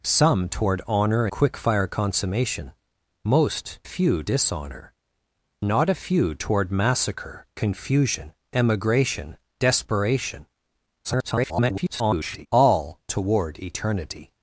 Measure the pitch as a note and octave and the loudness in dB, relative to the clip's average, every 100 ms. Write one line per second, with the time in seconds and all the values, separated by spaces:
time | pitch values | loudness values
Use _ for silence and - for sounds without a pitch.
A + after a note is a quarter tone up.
0 | - - D#3 A2 F2+ - G#2 F#2+ - G#2 | -2 4 4 4 0 -2 0 -2 0 0
1 | G#2 A2+ A2 - C#3 - - G#2 F#2+ - | 2 2 0 0 -2 0 0 2 0 0
2 | G2+ - F#2+ G2+ B2+ - C#2 - _ _ | -2 -2 -2 -2 -2 -4 -10 -18 _ _
3 | _ _ G#2 C#3+ C3+ - - - - - | _ _ 2 2 2 -2 -12 -18 -12 0
4 | F3+ F2 D2 C3 - E2 C#2+ - - _ | 2 2 0 0 0 -4 -6 -12 -16 _
5 | _ _ _ _ _ _ G#2 A2 E3 F#3+ | _ _ _ _ _ _ 2 2 2 0
6 | - F3+ F#2 D2 - G2+ F#2 G2 A2 B2+ | 0 2 2 0 -2 0 0 0 2 0
7 | - - F2+ - - - A2 F#2 - C#3 | -2 -6 -12 -14 -18 -2 -2 -2 0 2
8 | C3 - D#2 _ _ B2+ A#2+ G#2+ G#2+ B2 | 2 -2 -8 _ _ 2 2 2 2 2
9 | C3+ - D2+ - _ _ B2+ - - G#2 | 2 -4 -10 -14 _ _ 2 2 0 0
10 | G#2 C3 - - - _ _ _ _ _ | 2 0 -4 -12 -18 _ _ _ _ _
11 | - B2+ - A#2+ B2+ - B2 - F3 - | -4 -4 0 -2 0 0 0 0 -4 -2
12 | A2 F2+ D2+ - D2+ A#2+ C3+ F2+ D2+ - | 0 0 -2 -10 0 4 6 4 -2 -12
13 | - - F#2+ G#2+ E2 D2+ F#2 - A2 G2+ | -6 -4 0 0 0 -6 -10 -4 -2 -2
14 | D2 C2 D#2 _ | -6 -12 -16 _